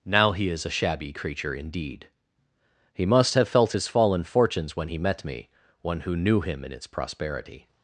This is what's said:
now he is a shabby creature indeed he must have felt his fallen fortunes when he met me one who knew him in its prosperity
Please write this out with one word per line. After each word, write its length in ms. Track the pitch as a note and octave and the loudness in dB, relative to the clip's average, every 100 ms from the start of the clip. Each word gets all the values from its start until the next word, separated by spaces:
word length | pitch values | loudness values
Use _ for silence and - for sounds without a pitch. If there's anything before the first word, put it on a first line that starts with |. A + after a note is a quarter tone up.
now 260 | - G2+ G#2+ | 4 4 4
he 180 | F2+ F#2+ | 2 -2
is 160 | E2 | -4
a 40 | F2 | -6
shabby 420 | - F2+ D#2 D2 | -2 -2 -2 -6
creature 420 | C#2+ D#2+ C#2+ D2+ | -8 -8 -6 -8
indeed 540 | C2+ D2+ E2 D2 - - _ _ _ _ _ _ _ _ | -8 -6 -6 -6 -10 -18 _ _ _ _ _ _ _ _
he 120 | - | -4
must 280 | F#2 B2+ B2+ | 4 4 6
have 120 | C3+ A#2 | 2 4
felt 260 | B2+ A2+ | 4 4
his 160 | G2+ - | 2 0
fallen 360 | A#2+ A2 F2+ | 2 4 2
fortunes 520 | E2 B2 A#2 - D#2 - | 0 2 2 0 -6 -8
when 140 | D#2+ | -6
he 80 | D#2+ | -4
met 260 | F#2+ F#2 | -2 -4
me 260 | D2+ A#1+ - _ _ _ | -8 -10 -14 _ _ _
one 200 | E2 E2+ | -6 -6
who 140 | F2+ F2 | -4 -2
knew 260 | F#2+ A2 | 2 2
him 220 | F2+ C#2+ | 0 -8
in 100 | C2+ | -10
its 140 | C2 - | -14 -10
prosperity 800 | - B1+ - D#2 C#2 - - _ _ | -8 -8 -6 -6 -6 -10 -20 _ _